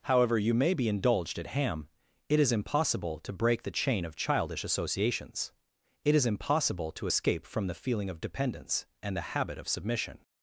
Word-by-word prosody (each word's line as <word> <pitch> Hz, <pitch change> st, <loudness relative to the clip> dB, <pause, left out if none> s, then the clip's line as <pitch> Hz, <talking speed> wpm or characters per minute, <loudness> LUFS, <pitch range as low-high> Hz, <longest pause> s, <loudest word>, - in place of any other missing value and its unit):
However 125 Hz, -4 st, +5 dB
you 115 Hz, +3 st, +2 dB
may 135 Hz, +10 st, +4 dB
be 125 Hz, -10 st, +1 dB
indulged 105 Hz, -4 st, +1 dB
at 85 Hz, 0 st, -5 dB
ham, 120 Hz, -, -2 dB, 0.4 s
it 150 Hz, +1 st, +4 dB
is 145 Hz, -4 st, +6 dB
impossible 105 Hz, -, 0 dB
to -, -, -8 dB
break 115 Hz, +4 st, +1 dB
the -, -, -5 dB
chain 115 Hz, -10 st, +1 dB
of 80 Hz, -2 st, -7 dB
childish -, -, 0 dB
associations; -, -, 0 dB, 0.5 s
it 150 Hz, +1 st, +5 dB
is 145 Hz, -4 st, +6 dB
impossible 105 Hz, -, +1 dB
to -, -, -5 dB
escape 80 Hz, -2 st, +2 dB
from 100 Hz, +4 st, -3 dB
the 90 Hz, -, -4 dB
feeling 105 Hz, 0 st, -2 dB
of 80 Hz, -3 st, -8 dB
dependence 135 Hz, -4 st, -2 dB, 0.2 s
and 100 Hz, -2 st, -3 dB
the -, -, -1 dB
habit -, -, -1 dB
of -, -, -12 dB
submission. 115 Hz, +4 st, -2 dB
115 Hz, 185 wpm, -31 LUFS, 90-130 Hz, 0.5 s, is